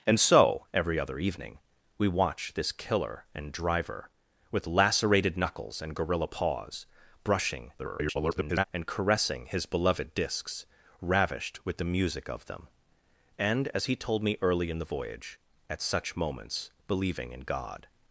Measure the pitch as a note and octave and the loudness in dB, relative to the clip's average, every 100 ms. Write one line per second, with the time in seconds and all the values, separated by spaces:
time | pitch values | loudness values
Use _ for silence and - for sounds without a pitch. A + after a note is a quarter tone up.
0 | - A2 - D#3 D2 - - F#2 E2+ D#2+ | 4 4 8 8 8 4 -2 -2 0 0
1 | C#2+ C2+ F#2+ - A1 - _ _ _ _ | -2 -2 -2 -4 -12 -16 _ _ _ _
2 | G#2 F2+ F2 - - - - - - G#2+ | 0 4 2 0 -8 -4 -4 -6 -2 0
3 | B1 - - - D2 C#2+ E2+ E2+ - G#1 | 0 -8 -12 -10 -8 -2 0 0 -2 -10
4 | - _ _ _ _ G#2 F2 F2 G2+ - | -14 _ _ _ _ -4 2 4 4 4
5 | G#2+ G2+ F#2 F2 F2 - A1 - D#2 D2+ | 6 6 4 0 -2 -4 -10 -8 -8 -4
6 | D#2+ E2+ D#2 - F2 B1+ A1 - - - | 0 0 -2 0 -2 -2 -8 -14 -16 -20
7 | - - - G2 - C2 A#1 - - - | -20 -10 0 0 0 -6 -12 -10 -8 -2
8 | D2+ - D#2 - D2+ F2 F#2+ F2+ D#2+ - | -2 0 0 0 0 0 0 -4 -6 -2
9 | G2 G#2+ - C2 - F#2 - F2 F2+ F2+ | 2 2 2 -4 -4 -4 -2 2 2 2
10 | C2+ - F2 - - - - _ - - | -2 -4 -4 -4 -8 -12 -14 _ -20 -10
11 | F2 F#2+ F2 B1+ - - - - E2+ F#2 | 0 2 2 -2 -8 -6 -6 -4 0 2
12 | F2+ C2+ - A#1 - G1+ - _ _ _ | 0 -2 -8 -10 -10 -14 -14 _ _ _
13 | _ _ _ - G2+ A#2+ C#3 G2+ - B2+ | _ _ _ -2 0 2 0 -2 -2 -4
14 | - A2 G#2 G#2+ F#2 F2+ E2+ E2 D#2+ D2 | 0 0 0 2 2 2 0 -4 -4 -4
15 | A#1 A1+ - - _ _ _ D2 - F#2 | -6 -10 -14 -16 _ _ _ -6 -2 -2
16 | - - D#2+ B1+ G#1+ - - _ - F#2+ | -2 -2 -2 -2 -8 -10 -10 _ -2 0
17 | F#2+ D#2+ B1 B1 B1+ C#2 A1+ G1+ - _ | 0 -2 -8 -10 -4 -4 -4 -12 -16 _
18 | _ | _